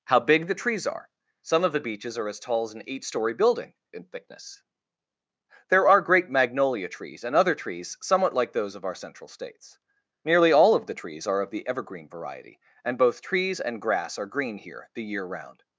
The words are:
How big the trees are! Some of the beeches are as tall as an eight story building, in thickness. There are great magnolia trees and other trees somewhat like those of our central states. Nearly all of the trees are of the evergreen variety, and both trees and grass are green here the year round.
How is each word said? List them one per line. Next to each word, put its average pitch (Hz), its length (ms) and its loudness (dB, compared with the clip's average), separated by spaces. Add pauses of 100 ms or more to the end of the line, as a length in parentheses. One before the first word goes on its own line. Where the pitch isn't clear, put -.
How 127 140 4
big 156 280 2
the 185 80 -4
trees 220 320 -4
are! - 220 -8 (320)
Some 165 220 0
of 170 100 0
the 147 60 0
beeches 113 380 -6
are 107 100 -4
as 104 120 -8
tall 117 240 -2
as 110 100 -8
an 110 140 -14
eight 131 180 -10
story 113 280 -2
building, 190 400 2 (200)
in 90 120 -14
thickness. - 580 -18 (1080)
There 185 180 6
are 190 140 8
great 175 260 4
magnolia 127 600 2
trees 85 360 -12
and 123 100 -4
other 180 200 4
trees 87 460 -10
somewhat 190 340 0
like 123 180 0
those 101 220 -4
of 95 100 -14
our 90 100 -4
central - 340 -16
states. - 500 -16 (460)
Nearly 165 280 6
all 185 220 8
of 113 120 -2
the 101 80 -8
trees 82 320 -10
are 98 140 0
of 95 100 -6
the 104 160 -8
evergreen 95 420 -8
variety, 69 500 -14 (240)
and 120 160 -6
both 123 220 4
trees 185 400 -4
and 113 200 -6
grass 92 380 -2
are 104 80 -6
green 117 320 -6
here 69 360 -16
the 117 100 -8
year 101 200 -6
round. 78 400 -12 (140)